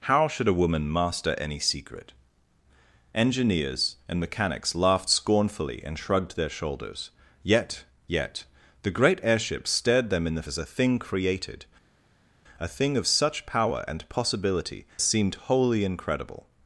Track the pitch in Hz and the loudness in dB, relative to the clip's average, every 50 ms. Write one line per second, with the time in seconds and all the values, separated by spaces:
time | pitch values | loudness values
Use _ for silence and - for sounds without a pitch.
0 | - - 131 147 156 151 - - 117 101 92 87 90 82 82 78 76 73 78 85 | 2 2 4 4 4 2 0 0 2 2 4 4 4 4 2 0 0 0 0 0
1 | 87 87 85 - - 82 - - 76 76 73 71 - - 69 69 69 - - - | 0 0 -2 -2 -2 -2 -2 -2 -4 -6 -6 -2 -2 -2 -2 -4 -10 -12 -16 -16
2 | - - - - _ _ _ _ _ _ _ _ _ _ _ _ _ _ _ _ | -16 -20 -20 -20 _ _ _ _ _ _ _ _ _ _ _ _ _ _ _ _
3 | _ _ - 110 113 131 123 127 127 113 92 82 71 67 65 73 - - - _ | _ _ 0 2 2 2 2 2 2 2 4 2 0 0 -2 -2 -2 -4 -4 _
4 | _ - 85 87 85 - - - 104 90 69 - - - - 85 90 92 95 92 | _ -4 -2 -2 -2 -4 -2 -2 -2 -2 -2 -4 -4 -4 0 2 4 4 4 4
5 | - - - - - - 104 104 104 104 - - 80 67 58 - - 69 80 - | 2 0 -2 0 4 4 4 4 4 0 -2 -4 -6 -6 -6 -8 -8 -8 -8 -8
6 | - - 98 95 90 80 - - 80 73 - - 85 76 69 64 - 50 - - | -2 0 0 0 0 -2 -4 -4 -4 -4 -4 -6 -6 -6 -6 -6 -10 -12 -12 -12
7 | - - _ _ - _ _ _ - 85 104 117 101 - - - - _ _ _ | -14 -16 _ _ -20 _ _ _ 2 4 4 4 4 -2 -12 -14 -14 _ _ _
8 | _ - 87 78 67 - - - - - _ - - - _ _ - 104 85 104 | _ -4 -2 -2 -2 -4 -8 -12 -14 -14 _ -20 -20 -20 _ _ -6 -4 0 4
9 | 123 165 190 - - 113 113 107 - - 78 65 - - - - - 120 117 131 | 4 4 4 2 2 2 2 2 0 -4 -6 -6 -4 -4 -4 0 2 4 4 4
10 | 120 104 98 85 82 82 80 80 78 73 73 82 78 - - - 127 127 127 117 | 2 2 0 0 0 0 -2 -4 -4 -6 -8 -8 -8 -8 -2 0 2 2 2 0
11 | - - - 95 92 92 95 92 - - - - - _ _ - _ _ _ _ | -2 -2 -2 0 0 0 0 -2 -4 -10 -12 -16 -18 _ _ -20 _ _ _ _
12 | _ _ _ _ _ _ _ _ _ - - - 82 85 - - 135 143 143 120 | _ _ _ _ _ _ _ _ _ -20 -10 -8 -8 -8 -2 0 0 2 2 0
13 | 87 - - - 147 151 - - - - - 117 113 90 69 60 - - 78 80 | 2 2 2 2 2 0 0 -4 -10 -2 0 0 2 2 0 -2 -4 -6 -8 -8
14 | - _ - 123 117 - - 104 90 98 95 82 - - - 50 - _ - - | -10 _ -2 -2 0 0 -2 0 0 0 0 0 -2 -4 -12 -12 -16 _ -8 -4
15 | - - - 110 104 95 - - - - 131 131 127 123 117 107 101 95 92 85 | -2 0 2 2 2 2 0 -4 -2 0 2 2 4 2 2 2 0 0 -2 -4
16 | - - 78 67 - - - - - _ _ _ _ | -4 -4 -4 -4 -4 -10 -12 -18 -18 _ _ _ _